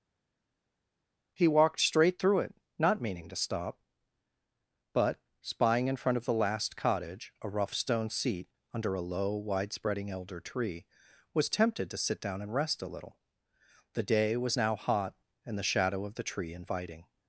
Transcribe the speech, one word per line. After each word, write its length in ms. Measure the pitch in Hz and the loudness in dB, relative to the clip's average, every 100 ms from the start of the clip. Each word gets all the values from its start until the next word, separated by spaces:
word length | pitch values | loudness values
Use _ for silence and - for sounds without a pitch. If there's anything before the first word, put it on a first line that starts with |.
| _ _ _ _ _ _ _ _ _ _ _ _ _ | _ _ _ _ _ _ _ _ _ _ _ _ _
He 140 | - 170 | 2 6
walked 320 | 151 156 - | 8 6 4
straight 380 | - 156 170 175 | 2 6 4 4
through 220 | 185 196 | 2 2
it 140 | 104 - _ - | 0 -8 _ 0
not 240 | 175 202 | 0 2
meaning 260 | 120 90 82 | -2 -6 -8
to 80 | 90 | -6
stop; 440 | - 87 90 - _ _ _ _ _ _ _ _ _ _ _ | -4 -2 -4 -8 _ _ _ _ _ _ _ _ _ _ _
but, 300 | 127 110 - _ _ | 0 2 -2 _ _
spying 460 | - - 117 120 127 | -14 2 4 4 2
in 100 | 135 | 0
front 220 | 131 123 | 0 0
of 80 | 117 | 0
the 80 | |
last 420 | 113 101 107 - - | 2 2 0 -6 -2
cottage 560 | 127 95 82 98 - _ | 0 0 -4 -10 -14 _
a 80 | 107 | -6
rough 240 | 104 101 | -2 -2
stone 380 | - - 117 110 | -2 -2 -2 -2
seat 380 | - 135 90 90 _ _ | -2 -2 -2 -8 _ _
under 200 | 117 107 | -4 -2
a 140 | 95 87 | -2 -2
low, 320 | 90 98 107 | -2 -2 -2
widespreading 680 | 104 95 104 - 107 101 101 | 0 0 -2 -2 -2 -2 -4
elder 320 | 95 92 87 | -6 -8 -10
tree, 440 | - 127 113 85 - _ _ - _ | -8 -4 -4 -4 -12 _ _ -20 _
was 160 | 160 - | -2 0
tempted 420 | - 226 - 92 | 2 0 0 -6
to 80 | - | -4
sit 220 | - 107 | -4 -4
down 220 | 104 95 | -4 -6
and 120 | 104 | -4
rest 280 | 120 156 - | -4 -2 -4
a 80 | 87 | -6
little. 280 | 82 - _ _ _ _ _ _ _ _ | -10 -12 _ _ _ _ _ _ _ _
The 80 | - | -6
day 340 | 104 110 107 120 | 2 4 4 0
was 220 | 123 123 | 0 0
now 200 | 110 107 | 0 0
hot, 400 | - 107 95 _ _ _ - | 0 0 0 _ _ _ -6
and 100 | 104 | -4
the 80 | |
shadow 400 | 95 110 95 98 | 0 2 2 0
of 120 | 101 101 | -4 -6
the 80 | |
tree 280 | 110 - 82 | -6 -6 -6
inviting. 540 | 87 90 92 90 80 - _ | -8 -6 -6 -6 -12 -18 _